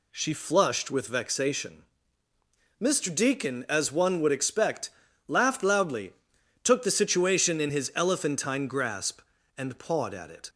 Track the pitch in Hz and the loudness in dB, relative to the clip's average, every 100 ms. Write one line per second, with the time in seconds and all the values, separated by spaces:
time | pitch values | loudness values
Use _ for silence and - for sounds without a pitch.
0 | _ - - 147 - 170 160 117 - 135 | _ -6 -4 -4 2 4 4 0 -2 -4
1 | 117 123 110 - 135 135 - 78 _ _ | -2 -4 -2 -2 -2 -2 -8 -16 _ _
2 | _ _ _ _ _ _ _ _ 240 294 | _ _ _ _ _ _ _ _ 0 0
3 | 185 156 240 269 143 123 - 151 147 143 | -2 2 2 2 -4 -6 -2 -2 0 0
4 | 185 180 151 139 - - 196 123 - _ | 0 2 2 2 -2 0 -2 -2 -12 _
5 | _ _ - 160 254 254 190 202 185 117 | _ _ -2 2 2 2 2 4 2 -2
6 | 95 _ _ _ _ _ - 247 208 - | -8 _ _ _ _ _ 2 4 4 0
7 | 202 185 185 185 175 160 147 143 123 - | 2 2 2 2 2 0 0 -2 -2 0
8 | 180 180 156 139 147 135 135 135 123 98 | 0 0 -2 -2 -2 -4 -4 -2 -4 -4
9 | - - _ _ _ - 131 120 - 165 | -8 -8 _ _ _ -10 -10 -10 -4 -2
10 | 110 95 80 82 - | -2 -6 -12 -14 -18